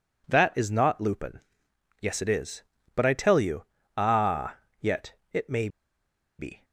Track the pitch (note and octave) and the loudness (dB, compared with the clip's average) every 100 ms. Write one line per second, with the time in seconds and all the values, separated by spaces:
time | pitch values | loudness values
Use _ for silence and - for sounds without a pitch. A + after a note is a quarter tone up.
0 | _ _ - C3+ F3+ - G#2+ G#2+ C#3 - | _ _ 2 4 4 0 -2 2 2 2
1 | G#2+ G2 C2 - _ _ _ _ _ _ | -2 -2 -8 -12 _ _ _ _ _ _
2 | G2+ - G2 F#2+ C#2 - _ _ _ - | -6 -4 -2 -2 -2 -16 _ _ _ 0
3 | B2+ C3+ - F3+ F#2+ D2 - _ _ - | 0 2 4 4 2 -4 -10 _ _ -2
4 | G#2+ A2+ G#2 D#2+ B1+ - _ _ G#2+ F2+ | 2 2 2 -2 -6 -12 _ _ -4 -4
5 | - _ _ - - A#2+ G#2+ - _ _ | -6 _ _ -6 -4 -4 -4 -8 _ _
6 | _ _ _ - - - _ | _ _ _ -16 -14 -14 _